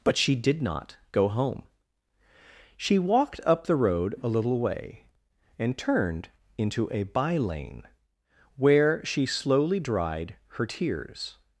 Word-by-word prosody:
But -, -, +3 dB
she 140 Hz, -, +4 dB
did 140 Hz, +5 st, +1 dB
not 125 Hz, -, -5 dB
go 100 Hz, 0 st, +4 dB
home. 125 Hz, +5 st, -2 dB, 1.1 s
She 200 Hz, -, +3 dB
walked 230 Hz, +10 st, +2 dB
up 165 Hz, 0 st, +3 dB
the 170 Hz, -, +4 dB
road 95 Hz, -, +1 dB
a -, -, -1 dB
little 120 Hz, +2 st, +1 dB
way, 120 Hz, -, -5 dB, 0.5 s
and 120 Hz, +3 st, -1 dB
turned 90 Hz, -, -1 dB, 0.3 s
into 110 Hz, +1 st, -1 dB
a 105 Hz, -2 st, -2 dB
by 130 Hz, -, -1 dB
lane, 75 Hz, -, -5 dB, 0.7 s
where 145 Hz, +3 st, +5 dB
she 140 Hz, -3 st, 0 dB
slowly 145 Hz, +8 st, +2 dB
dried 85 Hz, -, -4 dB, 0.2 s
her -, -, 0 dB
tears. -, -, -6 dB
125 Hz, 135 wpm, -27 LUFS, 100-150 Hz, 1.1 s, where